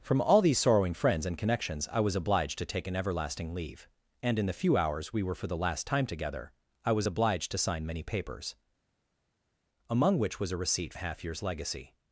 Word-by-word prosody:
From 135 Hz, -, +2 dB
all 210 Hz, +2 st, +8 dB
these 160 Hz, -, +5 dB
sorrowing 100 Hz, -8 st, +5 dB
friends 80 Hz, 0 st, +2 dB
and 85 Hz, -2 st, -4 dB
connections 105 Hz, -9 st, -1 dB
I 115 Hz, -, 0 dB
was 105 Hz, -3 st, +2 dB
obliged 90 Hz, -5 st, +1 dB
to -, -, -4 dB
take -, -, -5 dB
an 95 Hz, -, -4 dB
everlasting 85 Hz, -4 st, -3 dB
leave, 80 Hz, -7 st, -8 dB, 0.4 s
and 120 Hz, -3 st, +1 dB
in 100 Hz, -, +1 dB
the 95 Hz, -, -1 dB
few 180 Hz, -4 st, +3 dB
hours 75 Hz, 0 st, -1 dB
we 110 Hz, -, 0 dB
were 90 Hz, -1 st, -2 dB
for -, -, -8 dB
the 85 Hz, -, -4 dB
last 85 Hz, -2 st, -1 dB
time 140 Hz, -2 st, +1 dB
together, 75 Hz, -, -7 dB, 0.3 s
I 115 Hz, -, +2 dB
was 105 Hz, -1 st, +2 dB
obliged 105 Hz, -3 st, +1 dB
to -, -, -3 dB
sign 80 Hz, 0 st, 0 dB
many 80 Hz, 0 st, -5 dB
papers, -, -, -6 dB, 1.3 s
among 155 Hz, +11 st, +4 dB
which -, -, -1 dB
was 95 Hz, -3 st, -3 dB
a 90 Hz, -, -2 dB
receipt 90 Hz, -1 st, 0 dB
a -, -, -11 dB
half -, -, -6 dB
year's 80 Hz, -2 st, -6 dB
legacy. -, -, -5 dB
95 Hz, 215 wpm, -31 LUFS, 80-110 Hz, 1.3 s, all